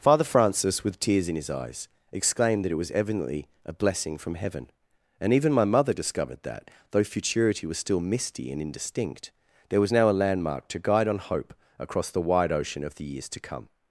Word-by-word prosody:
Father 150 Hz, +3 st, +7 dB
Francis, 95 Hz, -9 st, +3 dB
with 100 Hz, -2 st, -3 dB
tears 100 Hz, -5 st, +2 dB
in 85 Hz, -, -2 dB
his 75 Hz, -3 st, -5 dB
eyes, 65 Hz, -3 st, -7 dB, 0.2 s
exclaimed 110 Hz, -5 st, +2 dB
that 95 Hz, -, -2 dB
it 80 Hz, -, -1 dB
was 85 Hz, -, -4 dB
evidently 105 Hz, -9 st, -2 dB, 0.2 s
a -, -, -8 dB
blessing 80 Hz, -1 st, -1 dB
from 85 Hz, -, -7 dB
Heaven; 85 Hz, -, -7 dB, 0.5 s
and 100 Hz, -, 0 dB
even 140 Hz, +4 st, +5 dB
my 115 Hz, -, +6 dB
mother 120 Hz, +7 st, +4 dB
discovered -, -, -4 dB
that, -, -, -11 dB, 0.2 s
though 105 Hz, -, +3 dB
futurity 105 Hz, -1 st, 0 dB
was 80 Hz, 0 st, -5 dB
still 95 Hz, +1 st, 0 dB
misty 90 Hz, -, -3 dB
and 75 Hz, +2 st, -6 dB
indistinct, 75 Hz, -2 st, -6 dB, 0.4 s
there 100 Hz, +2 st, +4 dB
was 100 Hz, -, +2 dB
now 115 Hz, -2 st, +7 dB
a 100 Hz, -2 st, +2 dB
landmark 90 Hz, -8 st, -1 dB
to -, -, -6 dB
guide 110 Hz, +1 st, +3 dB
on 105 Hz, -2 st, 0 dB
hope -, -, -5 dB, 0.2 s
across -, -, -4 dB
the 90 Hz, -2 st, -2 dB
wide 90 Hz, -1 st, +3 dB
ocean 75 Hz, -1 st, -3 dB
of 75 Hz, -, -8 dB
the -, -, -11 dB
years 70 Hz, -2 st, -9 dB
to -, -, -8 dB
come. -, -, -11 dB
95 Hz, 205 wpm, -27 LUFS, 80-110 Hz, 0.5 s, Father